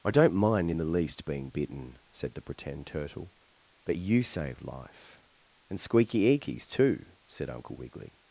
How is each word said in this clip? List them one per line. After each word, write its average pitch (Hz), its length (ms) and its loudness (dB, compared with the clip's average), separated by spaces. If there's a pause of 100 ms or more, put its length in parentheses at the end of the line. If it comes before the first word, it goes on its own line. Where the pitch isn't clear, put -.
"I 110 80 2
don't 139 220 8
mind 98 380 4
in 80 80 0
the 82 80 0
least 82 400 0
being 69 240 -6
bitten," 65 480 -6 (140)
said - 240 -8
the - 60 -10
pretend 71 460 -10
turtle. 73 440 -8 (540)
"But 85 120 0
you 98 280 2
saved 71 380 -2
life, - 600 -14 (480)
and 98 100 -4
Squeaky 117 580 4
Eeky's, 120 300 -6
too," 127 380 2 (200)
said - 240 -8
Uncle 60 260 -10
Wiggily. 60 380 -14 (180)